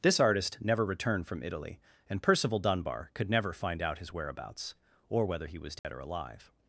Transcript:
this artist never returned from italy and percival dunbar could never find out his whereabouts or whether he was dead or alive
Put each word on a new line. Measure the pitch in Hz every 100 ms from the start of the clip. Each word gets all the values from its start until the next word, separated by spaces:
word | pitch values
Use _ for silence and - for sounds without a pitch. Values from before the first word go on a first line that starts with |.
this | 175 185
artist | 120 98 - -
never | 107 113
returned | 101 95 120 101 85
from | 82
italy | 76 78 - - _ _ _
and | 98
percival | - 190 117 107
dunbar | 101 92 80 58 -
could | - 101
never | 113 101
find | 82 92 82
out | 82 78
his | 85
whereabouts | 85 73 69 55 - - - _ _ _
or | 113 101
whether | 85
he | 78 82
was | 73
dead | - 73
or | 64
alive | 69 87 65 53 - _